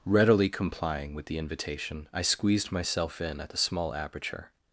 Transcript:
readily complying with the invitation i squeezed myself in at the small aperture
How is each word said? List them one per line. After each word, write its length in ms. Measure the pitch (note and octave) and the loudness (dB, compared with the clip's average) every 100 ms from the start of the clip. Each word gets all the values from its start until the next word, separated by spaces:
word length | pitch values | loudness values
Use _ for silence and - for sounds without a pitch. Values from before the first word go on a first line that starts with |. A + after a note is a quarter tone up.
readily 440 | - G#2 A2 G#2 G2 | 4 6 8 8 6
complying 640 | - F#2 - E2 D2+ C#2+ | 2 -4 -2 -4 -4 -6
with 140 | D2 D2+ | -10 -6
the 100 | D#2+ | -6
invitation 680 | D2+ D#2 - D2 - D#2 D2+ | -4 -6 -6 -6 -8 -10 -8
i 120 | F2+ | -4
squeezed 480 | F2 - G2+ G#2 - | -2 2 2 2 2
myself 500 | F2+ E2+ - E2 - | -4 -2 -2 -2 -4
in 180 | E2+ D2+ | -6 -6
at 120 | D#2 | -8
the 80 | - | -4
small 360 | - F2 E2 | -2 0 -2
aperture 580 | D2+ D2+ - - - - _ _ | -4 -8 -8 -8 -8 -12 _ _